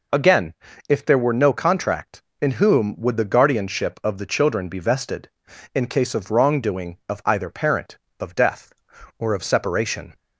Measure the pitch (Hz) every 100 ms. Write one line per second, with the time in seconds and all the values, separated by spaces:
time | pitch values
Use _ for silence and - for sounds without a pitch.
0 | _ 147 170 156 80 - - - - 143
1 | - 135 120 117 143 135 - 185 - 80
2 | - - _ _ 143 113 208 143 104 -
3 | 117 113 104 120 147 120 98 - 92 -
4 | 107 98 101 - 147 107 90 95 90 131
5 | - 90 - _ _ - - 135 123 143
6 | 123 113 98 110 135 151 110 92 87 87
7 | - 104 - 104 92 - 151 110 - -
8 | _ _ 92 - 123 - - _ _ -
9 | - _ 113 98 - 117 98 90 113 -
10 | 80 - _